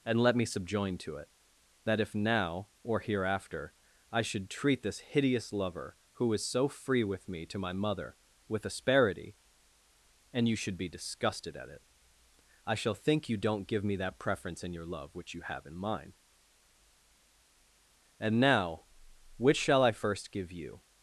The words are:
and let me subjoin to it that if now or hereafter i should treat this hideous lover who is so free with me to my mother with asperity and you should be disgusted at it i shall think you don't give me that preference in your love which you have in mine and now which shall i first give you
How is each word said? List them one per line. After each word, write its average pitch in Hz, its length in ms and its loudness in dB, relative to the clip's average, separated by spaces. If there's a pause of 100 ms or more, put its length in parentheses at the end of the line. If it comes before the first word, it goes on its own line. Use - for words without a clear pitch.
and 113 140 4
let 120 160 6
me 120 100 4
subjoin 98 540 -2
to 76 180 -8
it 73 120 -12 (560)
that 110 140 2
if 107 160 -2
now 104 520 0 (160)
or 113 160 0
hereafter 95 720 -2 (380)
i 117 100 2
should 104 280 -4
treat - 340 0
this 101 180 -4
hideous 131 520 0
lover 90 440 -4 (180)
who 120 200 2
is 104 100 0
so 131 240 0
free 127 360 0
with 98 240 -4
me 82 180 -8
to - 120 -8
my 92 140 -4
mother 92 440 -4 (320)
with 107 180 -4
asperity 104 680 2 (1000)
and 117 140 4
you 113 80 2
should 101 200 -4
be 90 120 -4
disgusted 87 680 -4
at 65 140 -12
it 71 120 -18 (840)
i 110 80 0
shall 107 200 0
think 151 340 0
you 113 80 0
don't 104 320 0
give 104 160 0
me 101 120 2
that 92 220 -4
preference 92 440 -4
in 90 120 -6
your 82 120 -8
love 82 280 -10
which - 200 -12
you 87 100 -10
have 69 220 -8
in 71 100 -14
mine 92 380 -6 (2000)
and 110 220 2
now 104 440 4 (520)
which 139 200 4
shall 135 260 4
i 120 100 8
first - 380 -4
give 92 200 -6
you 76 300 -12 (220)